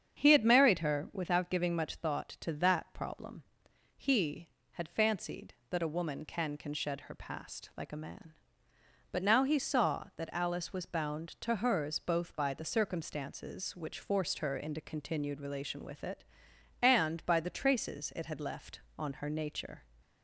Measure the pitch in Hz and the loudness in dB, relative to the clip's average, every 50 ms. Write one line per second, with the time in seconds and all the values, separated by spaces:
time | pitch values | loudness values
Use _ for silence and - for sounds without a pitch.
0 | _ _ _ - - 294 302 269 214 226 240 262 277 247 185 - 165 151 147 143 | _ _ _ 4 8 8 8 8 8 8 8 8 8 8 6 4 2 0 0 0
1 | 165 - - - 180 - 175 180 180 - 180 175 175 175 170 170 160 - - - | -2 -4 -4 -6 0 2 2 2 2 2 0 0 2 2 0 0 -2 -2 -4 -4
2 | - 156 147 143 - - - _ - 175 151 147 175 185 185 160 - _ _ - | -2 -2 -2 -2 -4 -8 -14 _ -6 -4 -2 2 2 2 2 2 -2 _ _ -8
3 | 143 - - - - 50 50 160 - _ _ _ _ _ _ _ _ _ _ _ | -6 -6 -6 -10 -10 -12 -12 -14 -16 _ _ _ _ _ _ _ _ _ _ _
4 | - - 269 226 170 147 - 170 170 _ _ _ _ _ _ - 165 - _ - | 0 2 2 2 2 0 -2 -8 -14 _ _ _ _ _ _ -8 -8 -4 _ 2
5 | 214 220 214 - - - - - - - - _ _ _ - 175 170 156 151 175 | 2 2 2 0 -4 -8 -8 -8 -10 -14 -18 _ _ _ -2 -2 -2 0 0 -2
6 | 175 160 139 143 151 - - - 160 151 147 147 - 147 151 - - 151 139 139 | -2 -2 -2 -4 -8 -6 -4 -2 -2 -2 -4 -6 -6 -6 -4 -4 -4 -4 -4 -6
7 | - - - - - - 143 - - - - - - - - - 160 - - 151 | -8 -14 -14 -12 -8 -8 -8 -8 -8 -12 -14 -14 -14 -14 -10 -10 -8 -6 -6 -8
8 | 156 156 - - - 160 - _ _ _ _ _ _ _ _ _ _ - _ _ | -8 -8 -10 -12 -16 -20 -20 _ _ _ _ _ _ _ _ _ _ -20 _ _
9 | _ _ - 185 180 202 214 254 269 262 311 285 - - - 254 196 156 143 - | _ _ -4 0 4 4 4 6 6 4 2 2 2 2 2 4 4 4 2 -2
10 | - - _ - 160 - - 175 175 175 175 180 170 - - 185 165 - - 165 | -6 -12 _ -8 -8 -4 -2 -2 0 0 0 -2 -4 -4 -6 -8 -6 -4 -4 -2
11 | 151 147 151 156 165 - - _ - - 233 180 208 247 220 160 143 147 151 - | -2 -2 -2 -4 -6 -8 -12 _ -2 -2 0 2 2 2 2 2 0 -2 -4 -4
12 | _ - 170 170 170 - - - 143 139 139 - 160 - - 226 214 - 190 170 | _ 0 0 0 0 -2 -2 -2 0 0 0 -4 -6 0 2 2 2 2 0 -4
13 | - - - 151 135 139 139 - - 131 - 185 - - - 175 165 156 - - | -4 -4 -6 -6 -6 -6 -8 -10 -8 -8 -8 -6 -8 -8 -8 -6 -8 -8 -8 -10
14 | - - 202 196 180 - - - - 143 139 - - 160 147 151 _ - - 151 | -4 0 0 0 0 -2 -2 -2 -2 -2 -2 -2 -2 -4 -4 -6 _ -6 -6 -6
15 | - - 165 151 147 143 143 143 143 139 143 139 143 - - 147 - - 156 - | -4 -4 -4 -2 -2 -2 -4 -4 -6 -6 -4 -4 -4 -6 -8 -8 -8 -10 -10 -6
16 | - 180 196 _ - - - - - - - - - - - - - 254 262 208 | -6 -8 -8 _ -14 -20 -20 -20 -20 -20 -20 -20 -20 -20 -4 2 4 6 6 6
17 | 160 156 160 165 - - 170 165 160 175 - - - 269 277 - - - - 143 | 4 2 0 -2 2 2 2 2 2 -2 -6 0 2 2 2 2 0 -6 -6 -8
18 | 147 - - - 160 - 160 165 147 139 135 151 - - - - - - - - | -8 -8 -6 -6 -6 -4 -4 -4 -4 -6 -6 -6 -10 -14 -18 -18 -20 -20 -8 -4
19 | 156 143 139 - - 147 151 156 156 151 - - - - - - - _ - - | -4 -4 -4 -4 -4 -4 -2 -2 -4 -4 -4 -6 -8 -8 -12 -14 -18 _ -20 -20
20 | _ _ _ _ | _ _ _ _